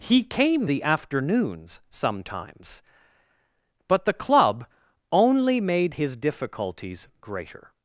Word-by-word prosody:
He 250 +2 +4
came 285 +3 +1
the 140 0 -2
afternoons 145 - -1
sometimes, 95 -3 -7 1.1
but 190 0 +2
the 210 - +2
club 260 - +3 0.5
only 255 +6 +4
made 175 -5 0
his 145 -4 -3
difficulties 100 - -7
greater. - - -12
175 Hz, 100 wpm, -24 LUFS, -, 1.1 s, He